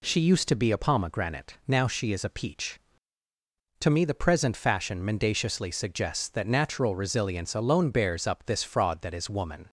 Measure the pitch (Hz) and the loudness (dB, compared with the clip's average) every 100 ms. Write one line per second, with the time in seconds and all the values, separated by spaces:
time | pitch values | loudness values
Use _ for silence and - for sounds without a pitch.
0 | - 175 165 185 - 117 117 104 - 131 | 0 2 6 4 4 2 2 2 2 2
1 | 82 - 85 73 - - - 135 127 - | 0 -4 -4 -6 -14 -14 0 2 2 -2
2 | 117 98 104 - - - - - _ _ | -2 -2 -4 -6 -8 -8 -10 -10 _ _
3 | _ _ _ _ _ _ _ _ 156 151 | _ _ _ _ _ _ _ _ 2 4
4 | 165 139 - 170 131 107 123 98 - 92 | 2 2 2 4 2 0 0 0 -2 -4
5 | 98 107 110 107 110 - 92 - 101 - | -2 0 0 0 -2 -4 -6 -4 -6 -2
6 | 90 - - - 101 131 156 - 120 92 | -4 -2 -4 -4 0 0 0 0 -2 0
7 | 98 120 98 87 85 110 117 165 160 117 | -2 0 -2 -2 -4 -2 2 2 2 2
8 | 98 85 110 90 - 107 - 127 92 82 | 0 0 -4 -4 -4 -4 -2 0 0 0
9 | 92 85 - 101 85 78 - | -6 -8 -4 -4 -4 -8 -16